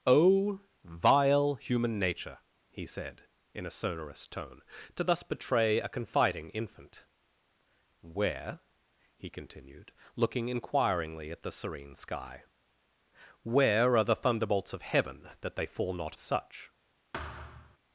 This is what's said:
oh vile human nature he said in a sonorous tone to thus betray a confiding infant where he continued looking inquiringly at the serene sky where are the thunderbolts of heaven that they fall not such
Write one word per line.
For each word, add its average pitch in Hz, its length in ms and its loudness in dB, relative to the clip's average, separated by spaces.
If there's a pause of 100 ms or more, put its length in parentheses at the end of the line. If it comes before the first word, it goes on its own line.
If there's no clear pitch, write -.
oh 190 540 6 (220)
vile 139 720 4
human 120 440 0
nature 87 400 -2 (300)
he 87 180 -10
said 71 380 -10 (280)
in 95 140 -8
a - 40 -6
sonorous 82 560 -6
tone 67 340 -10 (340)
to 175 80 -4
thus 165 180 0
betray 113 580 0
a 104 100 -6
confiding 95 640 0
infant - 540 -10 (960)
where 85 600 -4 (540)
he - 140 -12
continued 73 640 -16 (240)
looking 117 340 0
inquiringly 90 800 0
at 82 140 -10
the 90 80 -4
serene 71 420 -8
sky 65 520 -10 (1000)
where 120 520 4
are 110 80 6
the 107 120 4
thunderbolts 107 580 0
of 92 80 -8
heaven 76 480 -2 (120)
that - 140 -8
they 85 120 -2
fall 92 260 -2
not 85 240 -6
such - 580 -4 (1200)